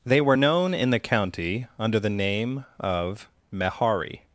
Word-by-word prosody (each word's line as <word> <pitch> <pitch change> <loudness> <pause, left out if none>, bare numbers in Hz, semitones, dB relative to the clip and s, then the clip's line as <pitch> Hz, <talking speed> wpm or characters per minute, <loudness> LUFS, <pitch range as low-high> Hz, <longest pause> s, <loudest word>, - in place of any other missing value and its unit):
They 130 +3 +5
were 140 -2 +5
known 165 +7 +4
in 125 -7 +1
the 120 - +3
county 100 0 -1
under 110 0 +1
the 105 0 -1
name 105 +7 -2
of 95 +3 -4 0.2
mehari. 95 -1 -1
110 Hz, 150 wpm, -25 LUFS, 100-130 Hz, 0.2 s, They